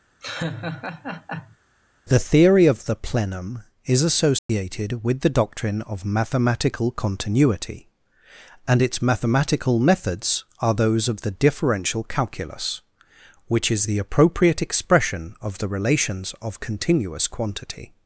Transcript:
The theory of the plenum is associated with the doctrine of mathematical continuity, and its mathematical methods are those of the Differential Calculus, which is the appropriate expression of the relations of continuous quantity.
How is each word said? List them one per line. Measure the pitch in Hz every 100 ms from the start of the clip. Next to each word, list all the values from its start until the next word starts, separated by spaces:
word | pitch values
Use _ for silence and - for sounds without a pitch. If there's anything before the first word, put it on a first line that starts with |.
| _ _ - - 165 107 170 160 - 165 269 170 - 165 - _ _ _ _ _ -
The | 123
theory | - 147 175 190 165
of | 113 -
the | 110
plenum | - 123 98 92 92 120 - _
is | - 127
associated | 160 - 156 131 - 110 95 - 104 120
with | 113 131
the | 165 131
doctrine | 110 - 110 104
of | - 101 98
mathematical | 104 113 131 120 117 139 - 120
continuity, | - 107 98 104 110 143 95 - - _ _ _ _ _ - - - -
and | 123
its | 127 -
mathematical | 123 123 117 123 147 151 131 120
methods | 135 185 104 90 - - - _
are | 117
those | 107 110 113 113
of | 107
the | 110
Differential | 95 147 - 147 101 90 113
Calculus, | - - 120 - 80 - - - _ _ _ _ - _ _
which | 117 -
is | 110 107
the | 104
appropriate | 101 - 165 - 175 156
expression | - - - 170 - 90 82 -
of | 110 98
the | 101
relations | 98 107 - - 95 92 -
of | 110 -
continuous | - 107 - 170 98 78 -
quantity. | - 107 101 - - - _